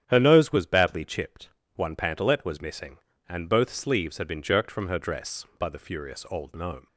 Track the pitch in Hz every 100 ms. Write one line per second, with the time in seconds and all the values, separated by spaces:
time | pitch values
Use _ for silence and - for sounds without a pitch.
0 | _ 123 135 160 151 98 85 92 90 82
1 | - - 78 - - _ _ - 85 80
2 | 87 80 104 143 90 76 80 - 71 67
3 | _ _ _ 87 85 110 123 - 139 123
4 | 80 - 82 78 - 98 - - 95 87
5 | - 73 - - - _ 85 71 - 80
6 | 69 65 - 85 71 82 87 67 _